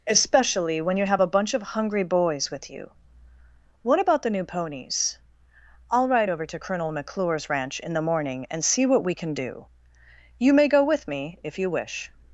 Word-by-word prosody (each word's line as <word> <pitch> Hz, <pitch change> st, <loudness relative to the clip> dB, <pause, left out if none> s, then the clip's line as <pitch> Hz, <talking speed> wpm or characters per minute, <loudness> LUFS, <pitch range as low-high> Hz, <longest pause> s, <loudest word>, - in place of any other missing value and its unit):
"Especially 215 Hz, -, +4 dB
when 185 Hz, +3 st, 0 dB
you 200 Hz, -, +1 dB
have 195 Hz, -1 st, +2 dB
a 190 Hz, -, +6 dB
bunch 200 Hz, +5 st, +1 dB
of 260 Hz, -, -1 dB
hungry 210 Hz, -1 st, -2 dB
boys 170 Hz, -6 st, 0 dB
with 140 Hz, -2 st, -11 dB
you. -, -, -15 dB, 0.9 s
What 270 Hz, +8 st, +3 dB
about 345 Hz, -7 st, +3 dB
the 235 Hz, -, -1 dB
new 190 Hz, -4 st, -2 dB
ponies?" 165 Hz, -, -3 dB, 0.7 s
"I'll 250 Hz, +2 st, +3 dB
ride 235 Hz, -6 st, +3 dB
over 165 Hz, -3 st, -3 dB
to 165 Hz, +2 st, -10 dB
Colonel 170 Hz, -2 st, -4 dB
McClure's 155 Hz, +1 st, -4 dB
ranch 135 Hz, -2 st, -3 dB
in 165 Hz, -, -8 dB
the 160 Hz, -, 0 dB
morning 150 Hz, -6 st, -2 dB
and 160 Hz, -1 st, -3 dB
see 255 Hz, +11 st, +4 dB
what 260 Hz, -5 st, +3 dB
we 180 Hz, -1 st, -1 dB
can 160 Hz, -2 st, -6 dB
do. 130 Hz, -4 st, -8 dB, 0.7 s
You 270 Hz, +4 st, +5 dB
may 290 Hz, +1 st, +7 dB
go 285 Hz, 0 st, +5 dB
with 300 Hz, 0 st, 0 dB
me 145 Hz, +5 st, -7 dB
if 150 Hz, +4 st, -9 dB
you 190 Hz, -1 st, -1 dB
wish." 155 Hz, -, -5 dB
180 Hz, 195 wpm, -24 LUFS, 155-225 Hz, 0.9 s, may